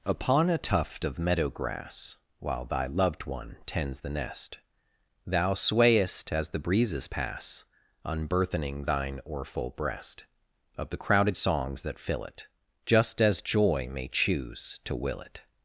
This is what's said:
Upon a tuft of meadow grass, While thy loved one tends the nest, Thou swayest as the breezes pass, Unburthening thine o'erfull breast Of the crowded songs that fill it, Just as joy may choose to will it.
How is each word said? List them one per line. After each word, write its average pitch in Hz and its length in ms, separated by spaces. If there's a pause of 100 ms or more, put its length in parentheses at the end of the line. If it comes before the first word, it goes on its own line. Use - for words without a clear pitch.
Upon 135 440
a 170 80
tuft - 480
of 71 140
meadow 85 320
grass, - 640 (220)
While 64 260
thy 67 220
loved 87 380
one 58 400
tends 69 340
the 73 100
nest, - 500 (680)
Thou 90 280
swayest 110 760
as 78 200
the 82 80
breezes 87 500
pass, - 560 (420)
Unburthening 78 800
thine 67 420
o'erfull 67 500
breast - 500 (500)
Of - 140
the 82 80
crowded 101 380
songs 69 500
that 69 160
fill 64 260
it, - 220 (380)
Just - 360
as 107 180
joy 80 500
may 65 180
choose - 760
to - 100
will 64 280
it. - 240 (180)